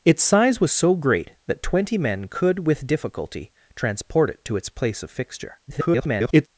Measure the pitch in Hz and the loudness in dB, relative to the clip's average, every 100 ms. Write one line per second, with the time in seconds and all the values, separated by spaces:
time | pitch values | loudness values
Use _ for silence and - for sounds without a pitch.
0 | - 156 - 202 247 233 160 - 170 185 | 4 4 4 4 4 2 0 2 2 2
1 | 139 92 80 _ - 117 - 180 202 220 | 2 0 -2 _ -6 -4 0 0 0 -2
2 | 135 98 98 - 180 185 156 151 127 151 | -2 -4 -8 -2 0 0 0 -2 -2 -4
3 | 117 - 73 80 - _ _ - 117 104 | -4 -8 -10 -10 -14 _ _ -4 -4 -4
4 | - 160 143 - - 104 - - 120 104 | -2 2 2 -2 -4 -4 -6 -6 -4 -4
5 | 76 - - - - - - - 170 165 | -12 -10 -10 -10 -14 -16 -12 -4 0 0
6 | 151 107 113 156 - | 0 -2 4 2 2